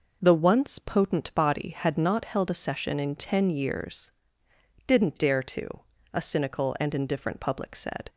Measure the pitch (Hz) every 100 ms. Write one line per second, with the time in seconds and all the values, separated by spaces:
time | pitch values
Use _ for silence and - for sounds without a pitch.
0 | _ _ 180 165 175 226 277 - - 202
1 | 196 165 - - 151 143 - - 170 151
2 | 160 220 - 208 185 175 - 139 - 147
3 | 143 143 - 196 190 147 135 - - -
4 | - _ _ _ _ _ _ _ - 254
5 | 185 - 147 135 127 - - - _ _
6 | _ 175 - 156 139 - 135 - 147 143
7 | 135 139 - - - 139 - - - -
8 | -